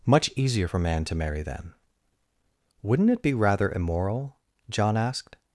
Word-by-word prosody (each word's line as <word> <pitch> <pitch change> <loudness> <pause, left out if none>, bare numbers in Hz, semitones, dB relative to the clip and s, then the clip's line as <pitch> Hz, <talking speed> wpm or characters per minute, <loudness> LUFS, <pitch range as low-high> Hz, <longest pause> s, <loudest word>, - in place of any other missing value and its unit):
Much 150 +2 +6
easier 125 -9 +1
for 90 +2 -2
man 80 -2 0
to 80 - -5
marry 75 -2 -3
then." 85 +2 -11 1.1
"Wouldn't 125 - +4
it 245 -1 +1
be 145 -3 +2
rather 100 -3 +2
immoral?" 95 +10 -3 0.3
John 105 -1 +1
asked. 120 +4 -3
100 Hz, 150 wpm, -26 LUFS, 85-130 Hz, 1.1 s, Much